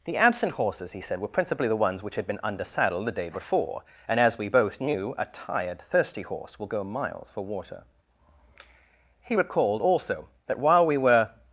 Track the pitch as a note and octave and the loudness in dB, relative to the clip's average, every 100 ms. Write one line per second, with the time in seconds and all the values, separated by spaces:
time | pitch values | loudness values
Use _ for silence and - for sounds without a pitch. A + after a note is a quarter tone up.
0 | - C3+ A#3 A#3 G3 - A2 - F2+ G2 | -4 4 4 4 -2 0 -2 -2 -10 -10
1 | - F#2 G2+ - E3+ D3 A#2+ A2 G2+ F#2+ | -6 -4 0 -2 0 0 0 2 2 0
2 | G#2 - F#2+ G2+ G#2+ F#2+ F#2 - A2+ F2 | -6 -6 -6 -4 -6 -6 -6 0 0 0
3 | A2+ F#2+ F2 F#2 - F#3 F2 - _ - | -4 -6 -6 -8 -2 0 0 -8 _ -18
4 | - A2+ A#2+ - G#2 B2+ G#2 - C3+ G2+ | -2 4 4 2 2 2 2 -2 -4 -2
5 | G2+ - F#2+ - - C3 F2+ F2 - F3+ | -4 -6 -8 -8 -6 -4 -4 -8 0 0
6 | D3+ - F#2 D#2+ C#2 - G#2 G#2+ G2 A#2 | 0 -6 -8 -10 -10 -12 -6 -4 -4 -6
7 | A2 E2 - - G2 G2+ E2 F2+ _ _ | -6 -8 -12 -10 -8 -8 -10 -18 _ _
8 | _ _ _ _ _ _ - _ _ _ | _ _ _ _ _ _ -20 _ _ _
9 | _ _ - A3 F3 F3 A2+ G#2+ D#3+ F3 | _ _ -2 0 2 2 2 2 2 0
10 | - E2 - _ - - D3 F3 E3 C#3+ | 0 -6 -8 _ -6 0 4 6 6 4
11 | C3 A#2+ A2 - _ | 6 6 4 -4 _